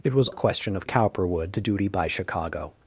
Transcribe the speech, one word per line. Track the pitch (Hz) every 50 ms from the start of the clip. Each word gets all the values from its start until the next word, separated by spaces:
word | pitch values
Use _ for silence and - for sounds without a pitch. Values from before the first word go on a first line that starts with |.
| -
It | 143 127
was | 135 127 -
a |
question | - - - 107 - - - 110 98
of. | 92 -
Cowperwood | - - 123 110 101 - - 92 87 90 82 80 87 -
to | 113
duty | 101 113 101 98 101 101
by | 98 92 80 80
Chicago. | - - 92 - - 85 82 82 82 78 76 73 _ _ _